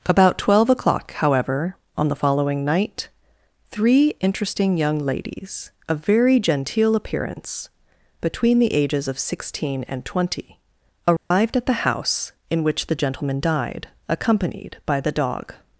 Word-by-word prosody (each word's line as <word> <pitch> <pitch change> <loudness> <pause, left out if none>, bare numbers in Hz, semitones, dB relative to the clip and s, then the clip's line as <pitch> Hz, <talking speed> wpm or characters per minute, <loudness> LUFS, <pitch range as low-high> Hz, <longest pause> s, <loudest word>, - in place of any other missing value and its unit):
About 185 0 +6
twelve 210 +4 +4
o'clock, 255 - +1
however, 145 +4 0 0.2
on 150 - +2
the 145 - -2
following 140 0 0
night, 175 +9 -1 0.6
three 255 +8 +4
interesting 195 -1 0
young 150 -1 +1
ladies, 140 +7 -6 0.2
of 155 -1 -3
very 245 +5 +5
genteel 210 - +1
appearance, 220 - -4 0.5
between 240 0 +2
the 235 -2 +3
ages 145 -1 0
of 135 0 -4
sixteen 140 -6 -4
and 130 -1 -7
twenty, 180 -1 -4 0.5
arrived 180 +7 +2
at 245 - 0
the 255 -3 0
house - - 0 0.2
in 165 -1 +1
which 155 -1 -1
the 160 - 0
gentleman 135 -1 -2
died, 155 -5 -2 0.2
accompanied 195 +2 -1
by 140 -2 0
the 150 +2 -2
dog. 140 -5 -3
165 Hz, 135 wpm, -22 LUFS, 145-210 Hz, 0.6 s, About